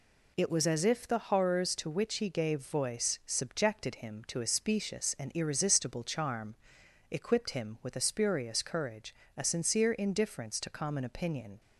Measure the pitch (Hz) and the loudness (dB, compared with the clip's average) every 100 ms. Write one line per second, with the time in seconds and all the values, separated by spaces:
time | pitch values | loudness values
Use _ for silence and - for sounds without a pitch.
0 | _ _ _ - 180 165 165 156 196 240 | _ _ _ 0 2 4 4 4 4 2
1 | - 233 - 196 185 180 180 - 160 160 | 2 -2 4 4 6 4 2 -2 -2 -2
2 | 220 - 208 165 160 151 131 156 131 120 | -2 -2 -2 0 0 0 0 0 0 0
3 | - - - - 127 - 208 208 135 - | -2 -2 -4 -4 -2 2 2 2 -6 -6
4 | 113 107 - 131 117 - - 214 - - | -10 -10 -6 -4 0 0 2 0 -2 -4
5 | - - 135 165 156 139 196 - 131 123 | -4 -4 -6 -2 0 2 4 4 2 -6
6 | 117 - 151 113 107 - - - - _ | -4 -2 -2 -2 -8 -14 -20 -20 -20 _
7 | _ 147 - 233 - 135 107 110 127 127 | _ -8 2 2 2 -6 -6 -8 -8 -2
8 | - - 214 165 117 113 - 170 135 110 | -2 2 2 2 -2 -4 -2 -4 -4 -8
9 | - - - - 139 170 165 220 220 220 | -16 -18 -16 -4 -2 0 2 2 2 2
10 | 202 190 214 - 113 - - - 151 147 | 0 0 0 -2 -6 -6 -8 -4 -4 -2
11 | 123 - 175 143 104 101 _ | -4 -4 -4 -4 -8 -16 _